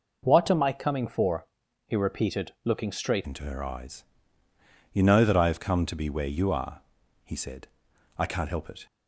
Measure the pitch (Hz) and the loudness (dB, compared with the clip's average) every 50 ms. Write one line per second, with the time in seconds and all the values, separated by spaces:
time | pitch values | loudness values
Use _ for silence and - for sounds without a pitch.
0 | _ _ _ _ - 127 139 170 175 - 185 160 143 139 131 - - 147 139 135 | _ _ _ _ 4 6 6 6 6 4 0 2 2 0 -2 -2 -4 -4 -2 -2
1 | 120 - - - 107 92 85 85 - _ _ _ _ _ _ _ _ _ 117 104 | -4 -4 -2 0 0 0 0 -4 -6 _ _ _ _ _ _ _ _ _ -2 0
2 | 98 95 - - 117 98 - 104 90 - _ _ _ 117 110 - - 101 - - | 0 -2 0 -2 -2 -2 -2 -4 -8 -8 _ _ _ -2 -2 -2 -4 -8 -8 -6
3 | - - 117 101 - 71 67 - 71 71 67 67 69 67 64 62 64 64 - - | -2 -2 -2 -2 -2 -6 -10 -8 -8 -8 -6 -6 -6 -6 -8 -10 -12 -14 -18 -20
4 | _ _ _ _ _ _ _ _ _ _ _ _ _ _ _ _ _ _ _ 104 | _ _ _ _ _ _ _ _ _ _ _ _ _ _ _ _ _ _ _ 4
5 | 95 98 101 110 117 107 95 90 85 85 80 - - - 92 87 85 - 85 78 | 6 6 8 6 6 6 6 4 4 4 2 -2 -2 -2 0 0 0 -2 -4 -6
6 | 78 76 71 76 73 69 71 78 95 98 85 67 64 - - - _ _ _ _ | -6 -4 -2 -4 -4 -4 -2 -2 0 0 0 -2 -4 -8 -12 -18 _ _ _ _
7 | _ _ _ _ _ - 117 - - 67 65 69 - _ _ _ _ _ _ _ | _ _ _ _ _ -10 -10 -10 -8 -12 -14 -14 -18 _ _ _ _ _ _ _
8 | _ _ _ - 85 - - 92 82 76 85 80 - - - - - _ _ _ | _ _ _ -6 -6 -4 -2 -4 -4 -2 -4 -6 -6 -8 -16 -16 -20 _ _ _
9 | _ | _